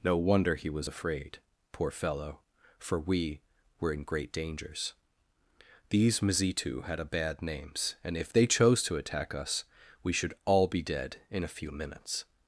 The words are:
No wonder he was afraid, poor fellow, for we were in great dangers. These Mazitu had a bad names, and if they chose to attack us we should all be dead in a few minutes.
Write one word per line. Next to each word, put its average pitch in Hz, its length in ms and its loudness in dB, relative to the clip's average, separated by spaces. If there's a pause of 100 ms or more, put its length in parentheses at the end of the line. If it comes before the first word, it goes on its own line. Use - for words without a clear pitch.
No 90 140 4
wonder 87 380 4
he 78 140 -8
was 73 180 -6
afraid, 76 540 -6 (340)
poor 76 180 -2
fellow, 76 480 -6 (380)
for - 220 -2
we 82 420 0 (380)
were 82 140 0
in 73 100 -4
great 76 280 -4
dangers. - 600 -6 (960)
These 110 320 4
Mazitu 90 640 0
had 85 140 -6
a 80 60 -4
bad 80 360 -2
names, 76 600 -6
and 85 120 -4
if 82 160 -4
they 117 160 8
chose 120 360 6
to 82 140 -2
attack 71 360 -4
us - 320 -4 (380)
we 87 100 0
should - 200 -2 (120)
all 98 220 6
be 90 140 -2
dead 69 360 -6 (120)
in 95 140 -4
a 80 60 -6
few 76 220 -10
minutes. - 540 -10 (240)